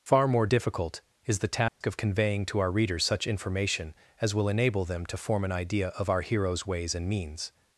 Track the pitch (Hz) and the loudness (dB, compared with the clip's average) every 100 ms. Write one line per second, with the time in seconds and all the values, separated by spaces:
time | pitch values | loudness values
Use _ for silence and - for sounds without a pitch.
0 | - 135 139 123 107 123 - - 82 - | 6 4 6 4 4 4 2 -2 -6 -6
1 | _ _ - 101 104 - 113 _ 113 - | _ _ -4 -2 0 0 0 _ -6 -2
2 | 107 95 107 101 95 104 92 98 110 85 | 0 2 2 0 0 0 2 2 0 0
3 | - 104 - 101 104 92 98 - 82 - | 0 -2 -2 -4 -2 -2 -2 -2 -6 -14
4 | - _ 110 104 101 104 123 104 90 87 | -20 _ 0 2 2 2 2 0 -2 -4
5 | 87 - - 104 95 90 90 104 92 - | -4 -6 -2 0 0 -2 -2 -2 -2 -2
6 | 98 92 87 110 95 87 98 87 85 87 | 0 0 0 0 0 -2 -4 -4 -4 -4
7 | 87 104 78 76 - _ _ | -2 -2 -4 -10 -12 _ _